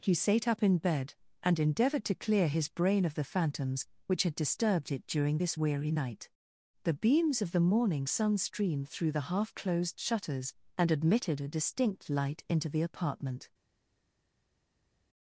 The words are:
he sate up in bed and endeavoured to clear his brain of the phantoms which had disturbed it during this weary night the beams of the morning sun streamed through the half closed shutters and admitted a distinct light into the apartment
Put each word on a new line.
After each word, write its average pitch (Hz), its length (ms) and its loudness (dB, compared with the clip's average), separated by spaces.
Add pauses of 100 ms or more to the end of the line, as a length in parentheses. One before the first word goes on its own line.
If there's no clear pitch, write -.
he 185 140 4
sate 214 320 0
up 226 160 0
in 190 160 4
bed 147 340 -2 (300)
and 175 160 2
endeavoured 220 460 2
to 190 100 0
clear 202 320 2
his 151 220 -2
brain 190 360 2
of 156 80 -2
the 147 100 -2
phantoms 139 640 -2 (200)
which - 160 0
had 165 100 0
disturbed 185 580 -2
it 135 140 -4
during 147 320 0
this 170 240 -4
weary 151 340 -2
night 135 380 -4 (540)
the 165 100 0
beams 285 480 2
of 175 120 -4
the 170 120 4
morning 180 420 2
sun 214 300 0
streamed 160 540 -2
through 160 220 -2
the 147 200 -2
half 208 220 -2
closed 175 440 -2
shutters 139 560 -4 (220)
and 170 140 2
admitted 160 500 2
a 143 80 -6
distinct 190 640 -2
light 143 400 -2
into 160 180 0
the 156 140 0
apartment 135 680 -4 (1800)